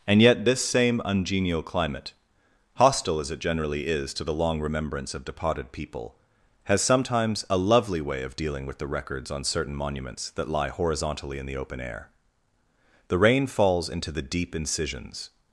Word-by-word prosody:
And 105 +1 +8
yet 120 +1 +8
this 125 +1 +4
same 120 -1 +3
ungenial 95 -4 0
climate, 80 -7 -4 0.6
hostile 80 - +5
as 70 - -5
it - - -7
generally 75 -3 -2
is 70 -1 -2
to - - -4
the - - -2
long 80 0 0
remembrance 75 -3 -4
of - - -10
departed - - -4
people, - - -11 0.5
has 100 -1 +3
sometimes 120 -4 +3
a 95 - +2
lovely 95 -3 +4
way 70 -3 -4
of 65 0 -9
dealing 70 -4 -5
with 70 - -10
the - - -6
records 70 -3 -6
on 70 -2 -6
certain 70 +3 -1
monuments 70 -3 -6
that 75 - -6
lie 75 -2 0
horizontally 75 -2 -3
in 65 - -9
the 65 0 -7
open 65 -1 -8
air. 65 - -10 1.0
The 90 - +1
rain 125 +7 +6
falls 95 - +2
into 85 0 -5
the 80 - -5
deep 85 +6 -4
incisions 80 -3 -4
80 Hz, 175 wpm, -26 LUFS, 70-100 Hz, 1.0 s, And